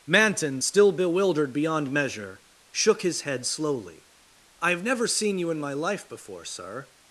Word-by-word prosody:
Manton, 160 -8 +4
still 200 +6 +6
bewildered 180 -5 +1
beyond 150 -1 -2
measure, 105 -9 -3 0.3
shook 215 0 +3
his 180 -6 -2
head 130 -5 -5
slowly. 140 - -4 0.5
"I 170 - +1
have 175 0 +1
never 245 -1 0
seen 205 -3 +1
you 170 -1 -3
in 160 - -4
my 145 -1 -6
life 170 +8 -4
before, 460 +2 -16
sir!" - - -11
165 Hz, 160 wpm, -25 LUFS, 145-200 Hz, 0.5 s, still